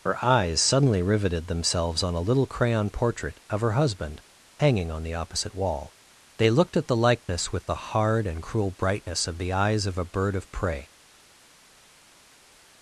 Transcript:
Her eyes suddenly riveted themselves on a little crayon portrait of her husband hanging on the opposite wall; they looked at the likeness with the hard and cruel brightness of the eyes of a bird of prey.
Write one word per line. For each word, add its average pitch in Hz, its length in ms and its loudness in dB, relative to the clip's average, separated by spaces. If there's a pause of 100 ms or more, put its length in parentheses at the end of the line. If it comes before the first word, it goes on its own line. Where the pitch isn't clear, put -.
Her 95 220 0
eyes 101 340 4
suddenly 127 440 4
riveted 92 420 0
themselves 85 560 -2
on 87 140 0
a 85 60 0
little 127 260 2
crayon 113 420 0
portrait 110 500 -4 (120)
of 104 100 -2
her 113 120 0
husband 98 480 -2 (380)
hanging 104 320 2
on 80 120 -6
the 80 100 -6
opposite - 420 -6
wall; 82 400 -4 (440)
they 113 100 6
looked 147 260 2
at 160 120 0
the 127 80 2
likeness 113 560 0
with - 160 -6
the 82 80 -2
hard 110 500 0
and 85 160 -4
cruel 101 300 -2
brightness 95 560 -2
of 87 100 -8
the 90 160 -4
eyes 101 320 0
of 90 140 -4
a 87 60 -2
bird 98 300 -2
of - 160 -6
prey. 73 380 -4 (1900)